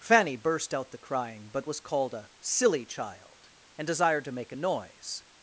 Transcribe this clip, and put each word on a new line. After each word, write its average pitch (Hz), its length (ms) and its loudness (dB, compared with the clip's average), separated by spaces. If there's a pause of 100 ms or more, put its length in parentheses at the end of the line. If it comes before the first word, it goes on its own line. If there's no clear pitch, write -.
Fanny 196 340 6
burst 160 380 -2
out 135 160 -4
the - 80 -14
crying, 113 520 -4
but 135 200 -4
was 151 140 -6
called 135 340 0
a 104 240 -12
silly 165 460 2
child, - 640 -10 (300)
and 151 80 -4
desired 156 400 2
to 139 40 -6
make 123 220 -8
a 135 40 -10
noise. 143 680 -4 (200)